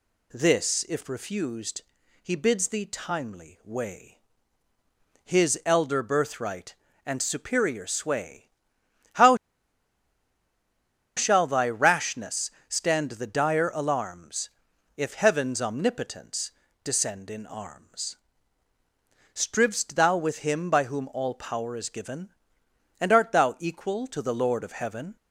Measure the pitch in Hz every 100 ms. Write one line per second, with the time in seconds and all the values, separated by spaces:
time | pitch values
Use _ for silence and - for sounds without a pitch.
0 | _ _ _ 120 165 117 - - - 156
1 | - 127 - 208 143 113 104 - _ _
2 | _ _ - 175 214 220 - 214 202 -
3 | - 170 135 95 82 - - 113 107 87
4 | - _ _ _ _ _ _ _ _ _
5 | _ _ - 180 165 - 165 170 147 139
6 | 113 143 151 - 110 95 - - _ _
7 | - 131 - 151 - 254 196 110 90 -
8 | 156 131 82 69 _ _ _ _ _ _
9 | _ - 247 247 _ _ _ _ _ _
10 | _ _ _ _ _ _ _ _ _ _
11 | _ - - 196 156 131 123 110 151 175
12 | - - 95 - - _ _ - 170 156
13 | 143 113 120 143 151 156 165 156 143 135
14 | 101 87 80 - - _ _ _ _ -
15 | 143 - 214 151 131 123 117 113 220 -
16 | 123 - 62 - - _ _ _ - 131
17 | 120 98 95 107 101 107 95 67 _ -
18 | - - _ _ _ _ _ _ _ _
19 | _ _ _ - - - 233 202 - 147
20 | 165 185 156 147 151 151 175 151 127 143
21 | 131 127 131 127 - 117 117 120 107 113
22 | 104 139 190 _ _ _ _ _ _ _
23 | 180 226 226 170 131 - 165 165 196 202
24 | 254 147 127 120 127 117 101 - 117 110
25 | 165 - _